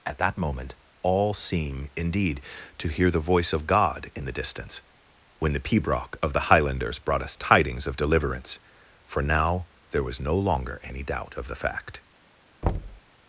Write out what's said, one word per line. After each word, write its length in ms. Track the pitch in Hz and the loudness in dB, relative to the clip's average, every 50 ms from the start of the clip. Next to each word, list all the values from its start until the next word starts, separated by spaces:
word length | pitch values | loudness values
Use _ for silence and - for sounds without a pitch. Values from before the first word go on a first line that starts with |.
| _ | _
At 120 | 80 73 | -10 -2
that 200 | - 90 95 - | 0 0 0 0
moment 380 | - 85 76 67 64 64 64 - _ _ _ _ _ - | 0 -4 -2 -2 -4 -8 -10 -14 _ _ _ _ _ 0
all 300 | 90 92 98 101 104 101 | 2 2 2 2 2 0
seem, 560 | - - - 98 85 78 71 67 67 71 71 _ | 0 0 0 0 0 -2 -4 -6 -8 -8 -8 _
indeed, 460 | 82 82 85 85 101 101 85 73 69 - - - - - - - | -4 -4 0 0 0 0 0 -2 -4 -8 -14 -16 -16 -16 -16 -12
to 100 | - - | -6 -4
hear 240 | 85 76 - 90 90 | -4 0 4 4 4
the 80 | 82 82 | 4 4
voice 340 | 76 87 90 87 85 - - | 4 4 2 4 4 2 0
of 140 | 78 76 | 0 0
God 440 | 80 92 104 101 78 64 - - - _ | 2 4 4 4 2 0 -4 -10 -12 _
in 100 | - 71 | -8 -8
the 60 | 65 | -6
distance, 500 | - - - - - - 52 - - - - _ _ _ _ _ _ _ _ _ _ _ | -6 -4 -2 -2 -4 -4 -6 -6 -8 -8 -8 _ _ _ _ _ _ _ _ _ _ _
when 140 | 80 78 71 | 0 0 0
the 60 | 71 | 0
pibroch 560 | - - 110 104 - - 69 62 - - - - | 0 2 2 2 2 2 -2 -2 -2 -8 -6 -4
of 120 | - 76 71 | -4 0 0
the 80 | 78 - - | -2 4 6
Highlanders 480 | 92 80 76 71 65 64 62 57 73 - | 6 6 6 2 0 -2 -4 -4 -4 -4
brought 220 | - - 71 67 | -2 0 0 0
us 160 | 67 - - | 0 -2 -4
tidings 500 | - - - 110 95 82 - 62 64 71 | -4 4 6 6 6 6 2 -2 -4 -4
of 100 | 71 67 | -4 -2
deliverance; 640 | - 73 76 80 80 73 69 62 64 - - - - _ - - - - - _ _ _ | -2 2 4 4 4 4 0 -4 -4 -2 -4 -4 -4 _ -20 -20 -20 -20 -20 _ _ _
for 160 | - - - | -6 -4 -2
now 460 | 69 73 78 76 78 85 90 92 87 - _ _ _ _ | 0 2 2 2 2 2 0 -2 -4 -10 _ _ _ _
there 120 | - 73 67 | -2 -2 -2
was 160 | 64 62 - | -2 -4 -4
no 160 | 65 71 80 | -2 0 0
longer 440 | 98 98 98 80 67 64 65 65 - - | 0 2 2 0 0 -2 -6 -8 -10 -12
any 200 | - 62 67 69 | -12 -10 -8 -6
doubt 320 | 73 73 62 - - - | -6 -6 -6 -8 -8 -10
of 100 | - - | -10 -8
the 80 | - 58 | -8 -8
fact. 460 | - - - - - - - - - _ _ _ _ _ _ _ _ _ _ _ _ - - - - - - - - _ _ _ _ _ | -4 -4 -6 -6 -6 -12 -12 -18 -18 _ _ _ _ _ _ _ _ _ _ _ _ 0 0 0 0 -8 -10 -18 -20 _ _ _ _ _